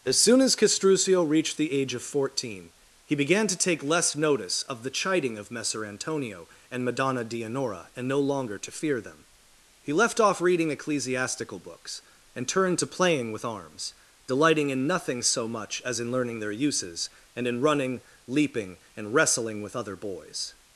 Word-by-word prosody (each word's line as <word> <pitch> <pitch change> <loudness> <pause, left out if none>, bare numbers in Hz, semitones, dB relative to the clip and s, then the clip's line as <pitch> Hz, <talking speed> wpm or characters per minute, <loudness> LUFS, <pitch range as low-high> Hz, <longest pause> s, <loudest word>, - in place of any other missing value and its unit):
As 130 - +2
soon 245 +5 +9
as 260 -2 +6
Castruccio 190 -3 +5
reached 155 -1 +1
the 155 +1 -1
age 135 -2 -1
of 120 - -7
fourteen 115 -10 -4 0.3
he - - -2
began 175 +9 +3
to 190 -4 0
take 170 -5 +2
less 165 +2 +3
notice 145 -11 +1
of 135 -5 -10
the 130 - -6
chiding 175 - 0
of 105 +1 -13
Messer 110 -1 -3
Antonio 105 - -7 0.2
and 125 0 -5
Madonna 125 0 -1
Dianora 115 +3 -6
and 125 0 -7
no 135 +1 +1
longer 135 -7 -2
to - - -10
fear - - -2
them; - - -17 0.5
he 145 - -6
left 230 +6 +3
off 200 -5 +4
reading 175 -3 +3
ecclesiastical 130 -3 -3
books, - - -12 0.3
and 125 +1 -7
turned 185 0 +2
to - - +1
playing 160 -11 +1
with 110 +3 -9
arms, 100 -10 -8 0.3
delighting 150 +1 +4
in 130 +1 -1
nothing 175 -8 -2
so 115 - +3
much 110 -3 -6
as 125 -2 -2
in 120 0 -5
learning 125 -3 -2
their 105 -1 -5
uses, 105 - -2 0.2
and 120 +1 -4
in 120 0 -2
running, 135 -5 +1 0.2
leaping, 120 - -2 0.2
and 105 -1 -9
wrestling 115 -9 +3
with 105 -2 -11
other 105 -5 -7
boys. - - -8
130 Hz, 175 wpm, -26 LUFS, 115-160 Hz, 0.5 s, soon